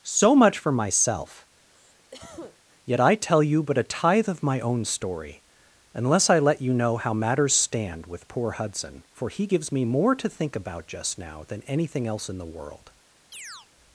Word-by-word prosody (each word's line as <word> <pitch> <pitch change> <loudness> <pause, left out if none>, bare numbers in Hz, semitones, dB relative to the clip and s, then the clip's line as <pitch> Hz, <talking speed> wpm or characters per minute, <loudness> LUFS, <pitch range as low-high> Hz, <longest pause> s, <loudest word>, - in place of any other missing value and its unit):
"So - - +5
much 215 -7 +7
for 155 - -2
myself; 110 -7 0 1.4
yet 125 0 -1
I 125 +12 +6
tell 165 -7 +2
you 150 +1 +1
but 145 -4 -1
a - - 0
tithe 195 - +1
of 175 -6 -5
my 135 -2 -1
own 120 -1 -3
story 80 -7 -6 0.5
unless 155 - +2
I 180 - +7
let 145 -1 +2
you 130 0 -1
know 120 -1 0
how 115 -1 -4
matters 125 +6 0
stand 90 -11 +1
with 85 0 -15
poor 120 -4 -5
Hudson, 105 -4 -8
for - - -8
he 205 +1 -6
gives 180 -7 -2
me 130 -3 -1
more 205 - +2
to 225 - -4
think 155 -8 -7
about 105 -4 -10
just - - -6
now 75 0 -15
than 105 +7 -12
anything 145 -2 -4
else 110 -1 -6
in 95 -3 -10
the 85 -3 -13
world. 85 - -17
130 Hz, 180 wpm, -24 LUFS, 110-155 Hz, 1.4 s, much